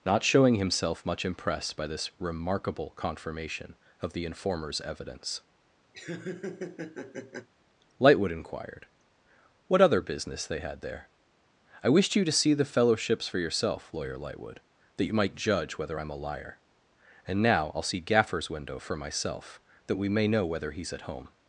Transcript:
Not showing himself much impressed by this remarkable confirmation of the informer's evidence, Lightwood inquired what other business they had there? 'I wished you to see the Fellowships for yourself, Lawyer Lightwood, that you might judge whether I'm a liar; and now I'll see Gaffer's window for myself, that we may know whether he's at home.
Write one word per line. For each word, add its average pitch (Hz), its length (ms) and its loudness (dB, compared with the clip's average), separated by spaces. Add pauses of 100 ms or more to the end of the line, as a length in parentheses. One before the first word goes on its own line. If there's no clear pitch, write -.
Not 98 200 4
showing 131 320 6
himself 92 500 0
much 87 180 -2
impressed 85 540 -4
by 76 80 -4
this 76 240 -6 (100)
remarkable 82 760 -4
confirmation 80 800 -8 (260)
of 87 120 -6
the 85 120 -4
informer's 82 560 -4
evidence, - 600 -10 (2500)
Lightwood 98 320 6
inquired - 540 -12 (840)
what 92 140 6
other 127 180 6
business 73 460 -6
they 78 140 -4
had 73 200 -8
there? 69 300 -10 (720)
'I 117 80 6
wished 185 260 6
you 196 80 6
to 160 60 2
see 151 240 4
the 139 100 2
Fellowships 120 640 4
for - 100 -4
yourself, 85 560 -2
Lawyer 65 240 -6
Lightwood, 67 420 -10 (360)
that 101 100 0
you 80 80 -2
might 104 220 2
judge 90 420 0
whether 78 220 -4
I'm 76 140 -6
a 71 40 -8
liar; 73 460 -8 (680)
and 98 160 2
now 85 320 4
I'll 82 80 -2
see - 160 -4
Gaffer's 95 500 2
window 71 300 -8
for - 160 -6
myself, - 640 -8 (280)
that 98 100 0
we 98 100 0
may 104 220 2
know 107 160 2
whether 78 260 -4
he's 80 220 -8
at - 180 -10
home. 64 160 -10 (220)